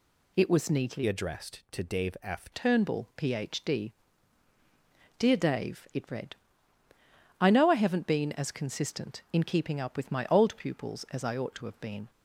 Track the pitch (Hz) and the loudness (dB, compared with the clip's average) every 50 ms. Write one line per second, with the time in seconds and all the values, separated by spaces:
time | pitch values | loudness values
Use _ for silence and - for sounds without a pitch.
0 | _ _ _ _ _ _ _ 190 185 - 175 156 - - 156 135 131 123 - 143 | _ _ _ _ _ _ _ 2 4 4 4 2 4 2 0 0 0 -2 -4 -2
1 | 135 107 98 95 95 85 78 - - - - - _ _ - - 92 87 98 92 | -2 -2 0 -2 -4 -6 -6 -8 -12 -16 -18 -20 _ _ -8 -8 -6 -2 -2 -2
2 | 92 92 90 - - 101 87 - - - _ - - 247 240 233 208 - - 107 | -2 -2 -4 -8 -10 -10 -10 -10 -10 -16 _ -4 0 2 2 2 2 0 -2 -4
3 | 113 _ _ - 156 131 123 107 107 - - - _ - 147 113 104 113 _ _ | -6 _ _ -4 -4 -2 -2 -2 -4 -6 -8 -6 _ -2 -2 -2 -2 -6 _ _
4 | _ _ _ _ _ _ _ _ _ _ _ _ _ _ _ _ _ _ _ _ | _ _ _ _ _ _ _ _ _ _ _ _ _ _ _ _ _ _ _ _
5 | _ _ _ _ - 247 262 180 175 156 135 117 - - 120 - - - _ 135 | _ _ _ _ 2 4 4 4 4 2 2 0 -4 -6 -10 -12 -18 -8 _ -8
6 | - - 131 113 - - - _ _ _ _ _ _ _ _ _ _ _ _ _ | -6 -6 -10 -10 -10 -12 -16 _ _ _ _ _ _ _ _ _ _ _ _ _
7 | _ _ _ _ _ _ _ _ 180 190 208 254 302 349 339 226 220 190 180 175 | _ _ _ _ _ _ _ _ 4 6 8 8 6 6 6 4 4 2 2 0
8 | - - 156 147 147 147 - - 139 - - - 151 135 - - 151 - - - | 0 0 0 0 0 -4 -4 -4 -6 -6 -4 -6 -6 -6 -4 -4 -4 -4 -4 -10
9 | - - - - _ _ - 165 160 - - 170 151 - 151 143 131 127 _ 143 | -10 -10 -12 -18 _ _ 0 0 0 2 0 -2 0 0 -4 -4 -4 -4 _ -6
10 | 131 - 143 131 120 - 160 196 226 226 - - - 139 123 - - 113 107 110 | -6 -4 -4 -4 0 4 6 6 6 4 2 -6 -8 -8 -8 -6 -8 -8 -8 -8
11 | - - - 127 - 120 117 131 131 - _ - 117 113 110 _ - 110 104 101 | -10 -8 -8 -4 -4 -4 -4 -4 -6 -6 _ -10 -12 -12 -10 _ -10 -10 -8 -10
12 | 104 113 _ _ | -12 -14 _ _